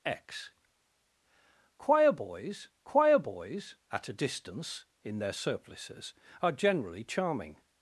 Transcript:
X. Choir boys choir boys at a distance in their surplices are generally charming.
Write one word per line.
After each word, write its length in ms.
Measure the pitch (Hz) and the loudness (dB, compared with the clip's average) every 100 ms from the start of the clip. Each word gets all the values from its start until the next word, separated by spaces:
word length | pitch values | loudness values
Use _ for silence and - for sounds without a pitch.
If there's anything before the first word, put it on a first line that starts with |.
X. 460 | 156 - - - - _ _ _ _ _ _ _ _ _ _ _ _ _ | -4 -6 -8 -16 -16 _ _ _ _ _ _ _ _ _ _ _ _ _
Choir 340 | - 302 302 | 4 8 6
boys 580 | 202 95 87 139 202 - _ | 4 -6 -8 -10 -12 -16 _
choir 340 | - 277 302 294 | 2 6 8 6
boys 580 | 131 90 87 185 - - _ | 4 -8 -8 -10 -10 -20 _
at 160 | - - | -6 -6
a 60 | |
distance 720 | 104 135 - - 95 - - - _ | -4 -4 -4 -10 -10 -10 -12 -16 _
in 160 | - 107 | -8 -4
their 120 | 101 | -4
surplices 840 | - - 117 - - - - - _ - - | -2 -4 -4 -8 -18 -16 -16 -16 _ -20 -2
are 100 | 175 | -2
generally 520 | 147 202 185 95 87 | 2 2 2 -2 -8
charming. 560 | 117 - 185 135 78 76 _ _ | -4 -2 0 -2 -6 -16 _ _